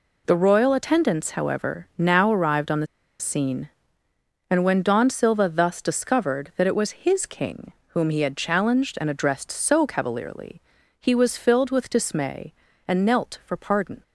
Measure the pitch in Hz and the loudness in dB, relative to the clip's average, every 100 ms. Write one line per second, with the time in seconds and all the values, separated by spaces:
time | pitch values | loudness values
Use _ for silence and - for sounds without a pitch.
0 | _ _ - 175 190 202 262 269 - 330 | _ _ 0 2 6 6 4 2 2 2
1 | 302 160 - - 147 135 139 160 170 - | 2 0 -4 -4 -4 -4 -4 -8 -12 -2
2 | 170 180 208 214 160 147 147 151 151 _ | 4 4 4 2 2 0 0 -4 -4 _
3 | _ _ - 151 135 131 147 _ _ _ | _ _ -6 -2 -2 -4 -8 _ _ _
4 | _ _ _ _ _ 180 180 190 185 202 | _ _ _ _ _ 2 2 2 2 4
5 | 254 - 226 214 190 160 175 - - - | 2 2 2 2 0 2 0 0 -6 -6
6 | - 254 170 135 143 - 185 208 208 - | 0 0 0 -6 -6 -2 0 0 -4 -2
7 | 349 381 - - 107 - - _ _ 170 | 0 0 -2 -8 -8 -8 -18 _ _ -2
8 | 160 151 143 143 - 170 214 254 269 - | 0 0 -2 -4 -2 0 2 0 -2 -4
9 | 151 143 143 135 - - - 302 294 - | -6 -2 -2 -2 -8 -8 0 2 2 -2
10 | 123 120 - - - - _ _ _ _ | -4 -6 -8 -12 -16 -18 _ _ _ _
11 | - 247 247 - - 240 262 262 - 190 | 0 2 2 2 2 2 2 -2 0 -2
12 | - 160 139 139 160 _ _ _ - 185 | -2 -4 -4 -8 -16 _ _ _ -4 0
13 | 196 240 - - _ 180 - 202 185 - | 2 0 -2 -14 _ -10 -2 -2 -2 -12
14 | _ | _